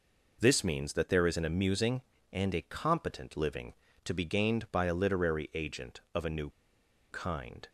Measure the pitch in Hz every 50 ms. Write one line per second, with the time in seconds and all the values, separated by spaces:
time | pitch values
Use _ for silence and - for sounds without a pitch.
0 | _ _ _ _ _ _ _ - 104 120 - - - 92 76 67 71 73 - 85
1 | 80 - 95 90 87 85 80 85 82 78 82 92 98 95 98 98 113 117 127 127
2 | _ _ _ _ _ _ - 90 98 98 90 82 - _ - - - 151 170 160
3 | - - - - 64 62 - 78 78 73 - 64 60 60 - _ _ _ _ _
4 | _ - 92 85 87 80 - 101 107 110 113 113 110 - - 90 90 90 85 87
5 | 98 98 98 87 90 82 80 78 76 - - 82 80 76 - - 64 64 - -
6 | _ _ _ 87 78 82 80 78 73 71 _ _ _ _ _ _ _ _ _ _
7 | _ _ - - - 92 82 71 62 57 50 - - -